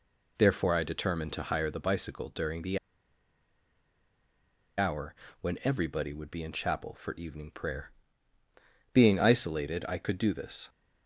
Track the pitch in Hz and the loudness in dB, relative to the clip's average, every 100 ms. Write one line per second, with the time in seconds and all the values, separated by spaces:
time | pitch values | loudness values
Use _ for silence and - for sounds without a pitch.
0 | _ _ _ - 104 - 92 85 82 82 | _ _ _ 4 4 6 2 2 0 -2
1 | 98 85 78 - 76 80 80 78 92 98 | -2 -2 -4 -6 -4 -2 -2 -2 -2 -2
2 | - 76 71 - 78 80 87 95 _ _ | -2 -6 -10 -4 -4 -4 -4 -6 _ _
3 | _ _ _ _ _ _ _ _ _ _ | _ _ _ _ _ _ _ _ _ _
4 | _ _ _ _ _ _ _ - 95 76 | _ _ _ _ _ _ _ -2 -2 -2
5 | 73 - - - 87 90 131 135 80 78 | -8 -14 -20 -8 -6 -2 -2 0 -2 -2
6 | 71 73 76 85 80 76 - 76 - - | -4 -6 -8 -8 -6 -4 -2 -2 -4 -10
7 | - - 85 73 76 - 82 67 - - | -10 -8 -10 -10 -14 -6 -6 -6 -10 -20
8 | _ _ _ _ _ - _ _ _ 131 | _ _ _ _ _ -20 _ _ _ 8
9 | 113 95 104 123 - 78 73 85 - 90 | 8 8 6 6 4 -2 -2 -4 -4 -4
10 | - 92 107 92 - - - _ _ _ | -4 0 0 0 -6 -10 -12 _ _ _